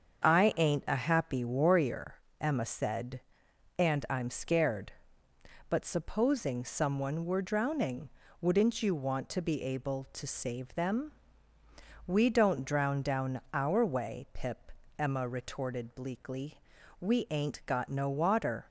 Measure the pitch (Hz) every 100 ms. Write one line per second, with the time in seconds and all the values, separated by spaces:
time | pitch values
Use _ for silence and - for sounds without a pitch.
0 | _ _ 156 170 214 - 156 147 - 135
1 | 123 165 - 131 120 127 160 185 135 -
2 | - - _ _ 151 131 113 - 113 110
3 | 120 131 _ _ _ _ - - 175 147
4 | - 131 120 - - 165 151 104 - -
5 | - - _ _ - - - 160 - 170
6 | - 214 254 269 147 123 123 - 147 139
7 | 135 156 170 185 185 208 247 311 - 247
8 | 143 - - - 170 180 226 - 214 160
9 | 135 135 - 190 165 151 135 131 139 135
10 | 135 - 143 - 127 120 127 - 175 226
11 | 302 - - - _ _ - - - -
12 | - 190 240 233 208 139 131 147 139 139
13 | 135 135 131 127 - 147 143 202 220 127
14 | 113 117 - - 127 120 - - - -
15 | 147 135 123 123 - - 131 123 117 -
16 | 131 123 - 131 147 - - - - -
17 | 180 240 - 151 147 - - 127 - 139
18 | 139 139 170 220 135 110 -